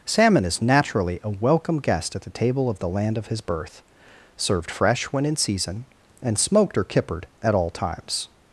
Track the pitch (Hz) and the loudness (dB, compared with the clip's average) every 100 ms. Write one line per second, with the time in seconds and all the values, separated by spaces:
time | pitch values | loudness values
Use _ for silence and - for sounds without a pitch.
0 | - - 226 175 90 - 117 139 - 110 | -2 4 6 6 2 0 4 4 4 0
1 | 90 90 107 98 120 165 - 160 127 90 | -2 -2 -6 -2 2 2 2 -2 0 0
2 | - 98 - - 117 131 127 98 90 95 | -2 -10 -12 -2 -2 0 -2 -2 -4 -2
3 | 107 113 110 110 - 82 76 - _ _ | -2 -2 -4 -8 -4 -6 -6 -16 _ _
4 | - - - - - 92 82 - 98 120 | -20 -20 -20 -8 -2 -2 -2 0 2 2
5 | - 135 147 156 - 98 - 101 127 _ | -2 -2 -2 -2 -2 -2 -4 -8 -14 _
6 | _ _ 127 107 - 208 196 117 95 139 | _ _ -4 -2 2 2 2 0 0 -2
7 | - 82 - _ 110 101 85 - 90 - | -2 -10 -10 _ 0 2 0 -4 -6 -6
8 | - - - _ _ | -8 -8 -8 _ _